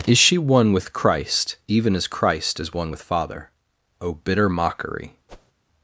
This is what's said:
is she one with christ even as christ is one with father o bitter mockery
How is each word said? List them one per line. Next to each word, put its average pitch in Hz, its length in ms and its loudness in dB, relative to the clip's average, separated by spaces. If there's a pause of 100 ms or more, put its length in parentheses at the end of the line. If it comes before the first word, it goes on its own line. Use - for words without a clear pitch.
is 120 100 6
she - 220 4
one 127 340 4
with 92 200 -2
christ - 640 -2 (100)
even 110 280 2
as 85 120 -4
christ - 520 -2
is 80 140 -8
one 85 180 -4
with 78 140 -10
father 78 480 -6 (500)
o 87 120 -6
bitter 95 360 0
mockery - 680 -4 (680)